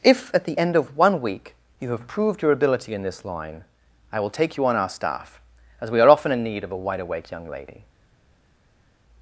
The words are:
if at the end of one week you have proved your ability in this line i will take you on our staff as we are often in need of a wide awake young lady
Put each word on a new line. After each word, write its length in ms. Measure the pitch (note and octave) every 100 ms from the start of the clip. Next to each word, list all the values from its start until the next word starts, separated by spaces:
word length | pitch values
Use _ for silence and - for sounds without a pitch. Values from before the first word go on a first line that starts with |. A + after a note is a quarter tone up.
if 300 | A#3+ C4 -
at 120 | F3+
the 140 | - D#3+
end 180 | F3 E3+
of 180 | C3
one 240 | D3 F#3+ F3+
week 360 | A#2 F#2+ - _ _ _
you 100 | B2+
have 160 | A#2 A#2+
proved 340 | - G#3+ G3
your 120 | D#3
ability 400 | C3+ C#3+ B2 -
in 100 | G#2
this 220 | G2 F2+
line 380 | G2+ E2+ D#2 D#2+ - _ _ _ _
i 60 | G#2+
will 100 | G2+
take 260 | - D#3+
you 100 | -
on 100 | B2+
our 140 | A2+ F#2+
staff 520 | - E2 B1+ - - _ _ _ _
as 100 | A2+
we 80 | A#2
are 100 | B2
often 220 | D3 D3+
in 100 | B2
need 220 | A2+ G2+
of 80 | F#2+
a 60 | F#2
wide 240 | F#2+ F#2+
awake 300 | F2 E2+ -
young 160 | E2+ E2+
lady 360 | C#2 C#2 - G#2+ _ _ _ _ _ _ _ _ _ _ _ _ _